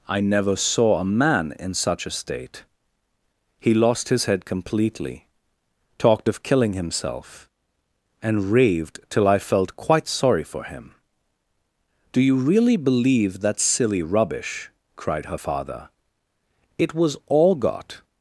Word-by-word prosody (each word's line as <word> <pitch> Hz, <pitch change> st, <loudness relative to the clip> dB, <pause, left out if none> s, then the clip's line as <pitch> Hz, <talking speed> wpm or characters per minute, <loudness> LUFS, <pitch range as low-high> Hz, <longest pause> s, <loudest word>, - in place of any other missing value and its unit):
I 100 Hz, +1 st, -2 dB
never 100 Hz, -1 st, +1 dB
saw 110 Hz, +3 st, +3 dB
a 90 Hz, -, -4 dB
man 100 Hz, -, +1 dB
in 95 Hz, +1 st, -8 dB
such -, -, -2 dB
a -, -, -9 dB
state. 65 Hz, +1 st, -8 dB, 1.0 s
He 115 Hz, -, +2 dB
lost 115 Hz, +2 st, +2 dB
his 125 Hz, -2 st, +1 dB
head 100 Hz, -5 st, -1 dB
completely, 95 Hz, -, -5 dB, 0.7 s
talked 110 Hz, -1 st, +3 dB
of 110 Hz, -1 st, -2 dB
killing 125 Hz, -7 st, +2 dB
himself, 85 Hz, -8 st, -7 dB, 0.7 s
and 105 Hz, -3 st, -2 dB
raved 90 Hz, -10 st, +2 dB
till 105 Hz, -, +2 dB
I 100 Hz, 0 st, +5 dB
felt 95 Hz, 0 st, -1 dB
quite 160 Hz, -1 st, +1 dB
sorry -, -, +1 dB
for -, -, -11 dB
him." -, -, -15 dB, 1.2 s
"Do 125 Hz, -, +3 dB
you 135 Hz, 0 st, +4 dB
really 225 Hz, -, +3 dB
believe 125 Hz, -, +1 dB
that 105 Hz, -1 st, -2 dB
silly 105 Hz, -7 st, +2 dB
rubbish?"... 105 Hz, +8 st, -3 dB, 0.2 s
cried -, -, -5 dB
her -, -, -8 dB
father. 70 Hz, -1 st, -7 dB, 0.9 s
"It 165 Hz, -3 st, -1 dB
was 160 Hz, -4 st, 0 dB
all 165 Hz, +7 st, +5 dB
got -, -, -5 dB
110 Hz, 135 wpm, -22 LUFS, 95-130 Hz, 1.2 s, I